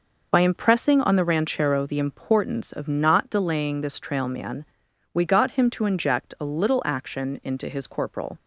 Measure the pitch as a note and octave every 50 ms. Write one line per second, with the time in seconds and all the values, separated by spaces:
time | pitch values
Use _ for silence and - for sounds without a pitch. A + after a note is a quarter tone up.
0 | _ _ _ _ _ _ - F3 F3+ F3+ F3+ - - A3+ A#3 A#3+ - D4 C#4+ C#4
1 | - - G3 F#3+ F3 E3+ E3 D#3+ D#3 - - - D#3 C#3+ C#3+ C#3 C#3 C#3+ D3 C#3+
2 | C#3+ C#3+ - - - - A3 G#3+ F#3+ - - A2+ - - - - C#3+ C#3+ D3 D3
3 | D3+ D#3 E3 G3+ - - - G#3 F#3+ E3+ D#3+ D3+ D3 D3 D3 D3 C#3+ C#3+ - -
4 | - - C#3+ C3+ C3 B2+ B2+ B2 - G#2 B2+ C#3+ D#3 _ _ _ _ _ _ _
5 | _ _ _ F3 F3 - G3 G3 B3+ C4 - - B3 A#3+ - - A3 G#3 G3 E3+
6 | - C#3+ B2+ C3 _ _ - _ D3+ C#3+ D3 D#3 F#3+ A#3 C4+ B3 - - C#3+ C3
7 | _ - - C#3+ C3+ C3+ C#3 - _ C3+ C3 C3 - B2+ C#3 C#3 - - - -
8 | C3 - _ A2+ - - - - _